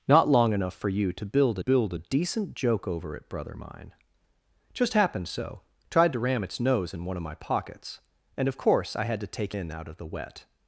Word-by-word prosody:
"Not 155 +4 +8
long 120 -6 +6
enough 95 -3 -1
for 100 - -3
you 95 -2 0
to 105 +3 -8
build 115 -1 +3
build 115 -2 +2
a 80 - -6
decent 175 - -1
joke 115 -6 0
over 85 -4 -4
it, - - -16
brother - - -8
mine. - - -14 0.8
Just 245 -1 +1
happened 180 - +3
so. - - -7 0.3
Tried 170 0 +6
to 120 - -3
ram 125 -3 +1
its 95 - -7
nose 120 -9 +1
in 85 -1 -7
one 95 -1 -4
of 85 - -6
my 80 0 -8
pockets, - - -5 0.3
and 135 0 0
of 135 - -2
course - - +2
I 110 - -1
had 110 -3 -2
to 105 - -5
take 105 -1 -5
in 95 -6 -5
out 80 0 -9
of 80 - -13
the 85 - -10
wet. - - -9
105 Hz, 225 wpm, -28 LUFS, 90-130 Hz, 0.8 s, Not